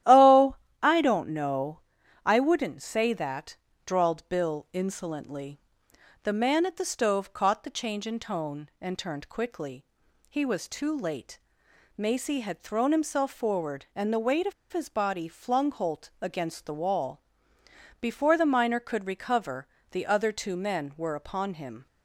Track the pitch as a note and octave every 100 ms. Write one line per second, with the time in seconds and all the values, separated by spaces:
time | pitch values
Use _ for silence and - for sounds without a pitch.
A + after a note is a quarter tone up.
0 | - C4 C4+ C4+ C4+ - _ _ C#4 E4
1 | C#4+ F#3+ - D#3 C#3+ C3+ C#3 D#3+ _ _
2 | _ _ - A3+ C#4 E4+ G#3+ C#3 - A3
3 | A#3 G3 C#3+ C3+ - - _ _ - F#3
4 | E3+ D#3+ _ F3+ E3+ D3+ - F3+ F#3+ -
5 | F3 D3+ - C#3+ C#3 D3 _ _ _ _
6 | - _ - G#3 B3 D#4 F#4 - F#4 -
7 | A3 G3 F#3+ - G3 A3 - - A#3 G#3
8 | A3 A3+ - F3+ D#3 D3 D3+ _ F#3 F#3
9 | F#3 C#3+ - - A#3 - C#3+ C3 _ _
10 | _ _ _ D4 C#4 F#3 - - D4 D4+
11 | F3+ C#3+ - - _ _ _ _ _ -
12 | G#3 B3 - C#4+ G#3 E3 - A3 C4 D#4+
13 | D4+ C#4+ C4+ - A3+ F#3+ D#3 C#3 - -
14 | G#3 A3+ A3+ D4+ F#4+ - _ F4 - A3+
15 | G3+ F#3+ E3 - - B3+ C#4+ - F3+ D3+
16 | - _ F#3 F3+ E3 - - D3+ F3 F#3+
17 | C3 C#3+ _ _ _ _ _ - - _
18 | A#3 - D4 E4 D#4 B3+ A#3 A#3+ - A3
19 | F#3+ F#3+ - A#3+ E3+ C3 - _ _ F#3
20 | - G#3 G#3+ G#3+ G#3+ F3+ G3+ F3+ C#3+ D3
21 | E3 D3 - F#3+ G3+ D#3 C3+ A2+ - _